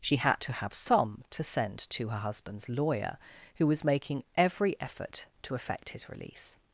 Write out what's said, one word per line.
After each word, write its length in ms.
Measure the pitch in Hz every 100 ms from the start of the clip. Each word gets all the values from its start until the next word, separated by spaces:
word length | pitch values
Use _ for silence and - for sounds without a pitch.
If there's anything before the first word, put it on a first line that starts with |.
She 140 | -
had 260 | 139 139 110
to 120 | -
have 220 | 120 104
some 500 | - - 226 110 104 -
to 140 | -
send 340 | 156 - 107 104 -
to 180 | - 110
her 100 | 110
husband's 520 | 107 107 - 101 -
lawyer, 480 | 123 151 117 101 - - - - -
who 80 | 156
was 180 | 151
making 400 | 147 143 - 139 - -
every 380 | 180 - 202 -
effort 460 | 135 - - - - _
to 120 | -
effect 360 | 127 - - -
his 180 | - -
release. 480 | - 50 - - - _